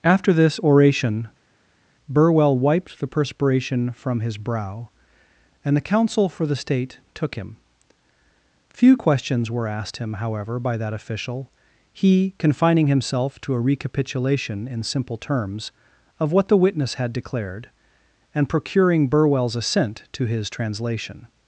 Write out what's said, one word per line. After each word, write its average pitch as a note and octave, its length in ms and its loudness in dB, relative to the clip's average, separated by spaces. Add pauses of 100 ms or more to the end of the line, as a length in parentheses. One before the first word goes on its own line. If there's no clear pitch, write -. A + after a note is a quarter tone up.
After F#3 300 4
this D#3+ 260 4
oration, C#3+ 680 4 (800)
Burwell D3+ 480 4
wiped D3 440 0
the C#3 80 -4
perspiration C3 840 -2
from A#2+ 280 -4
his A2+ 160 -4
brow, G#2+ 540 -8 (760)
and C#3+ 100 2
the D3 60 2
counsel G#3+ 480 2
for - 160 -4
the D3 100 -2
state C3 440 -4 (160)
took - 180 -6
him. G2 240 -12 (1120)
Few B3+ 260 6
questions C3 560 0
were A#2 200 -4
asked G#2+ 280 -8
him, A2 180 -8
however, A2 440 -6
by A#2+ 160 -4
that G#2+ 180 -6
official, A#2+ 560 -8 (440)
he F#3+ 460 2
confining E3 480 2
himself C#3 540 -2
to C#3 120 -6
a A#2+ 80 -2
recapitulation C3 1040 -4
in A#2 160 -8
simple A#2+ 340 -6
terms, G#2+ 540 -6 (480)
of D#3 140 -2
what F#3+ 160 2
the G#3 80 6
witness F3+ 380 0
had B2 180 -4
declared, A2+ 560 -6 (680)
and D3 140 0
procuring E3+ 580 2
Burwell's C3+ 480 2
assent A#2 560 -2
to - 140 -4
his A2+ 240 -4
translation. A2+ 800 -6 (180)